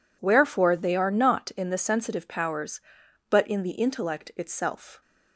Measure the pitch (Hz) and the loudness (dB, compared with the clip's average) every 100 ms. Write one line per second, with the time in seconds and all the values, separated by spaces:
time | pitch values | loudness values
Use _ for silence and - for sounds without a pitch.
0 | _ _ 190 233 294 - 180 175 175 180 | _ _ 2 4 4 4 2 4 0 0
1 | 190 208 262 - - - 180 185 - 220 | 0 2 2 2 -4 -8 -4 -2 0 -2
2 | - 180 - - 165 151 151 - _ - | -2 -6 -8 -6 -4 -4 -8 -12 _ -20
3 | _ _ _ 208 - 202 180 - 247 262 | _ _ _ 4 4 -2 -4 -2 -2 -2
4 | 175 151 - - - - 165 - - - | -6 -6 -10 -10 -8 -4 -4 -6 -16 -20
5 | _ _ _ | _ _ _